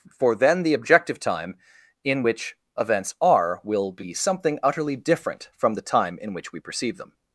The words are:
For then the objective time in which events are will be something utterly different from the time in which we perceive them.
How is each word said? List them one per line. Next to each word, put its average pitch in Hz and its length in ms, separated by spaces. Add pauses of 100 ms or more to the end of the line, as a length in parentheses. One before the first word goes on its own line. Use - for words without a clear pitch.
For 123 240
then 147 300
the 160 100
objective 143 460
time 90 380 (460)
in 135 200
which 113 340 (220)
events 107 420
are 95 440
will 101 280
be 92 220
something 170 500
utterly 147 320
different - 600
from 113 180
the 104 100
time 92 380
in 104 140
which - 180
we 82 80
perceive 95 380
them. - 160 (200)